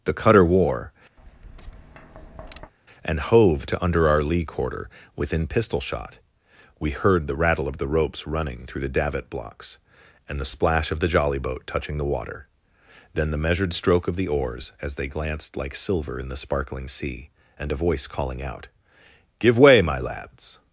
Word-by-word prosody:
The - - -1
cutter 105 -3 +7
wore, 85 -7 +1 2.1
and 80 +1 -3
hove 85 -2 +4
to - - -4
under 85 -3 +2
our 75 0 +4
lee 85 +3 -1
quarter, - - -7 0.3
within 80 -1 -3
pistol - - -1
shot; - - -8 0.6
we 75 -1 -4
heard 90 0 +1
the 70 - -5
rattle 85 0 +1
of - - -7
the - - -4
ropes 80 +2 -2
running 75 -6 -6
through 65 - -9
the 70 - -4
davit 65 - -3
blocks, - - -9 0.5
and 70 - -8
the 65 - +4
splash 80 -2 +1
of 80 - -5
the 90 - +1
jolly 75 -5 +1
boat 65 0 -7
touching 75 - -6
the 75 - -4
water, 70 - -6 0.7
then 75 -1 -2
the 75 0 -4
measured 85 +2 0
stroke 90 0 +5
of 90 - -3
the 95 -2 -3
oars, 75 - -3
as 70 0 -4
they 70 - -5
glanced 75 +2 -4
like - - -7
silver 65 - +1
in 65 - -10
the 60 - -9
sparkling 65 0 -2
sea, 65 0 0 0.3
and 75 +1 -8
a 75 - -3
voice 80 -3 +1
calling 65 -2 -7
out, 70 -2 -11 0.7
"Give 120 +1 +4
way, 140 -2 +10
my 75 -7 -2
lads." 60 - -8
75 Hz, 175 wpm, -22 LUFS, 70-85 Hz, 2.1 s, way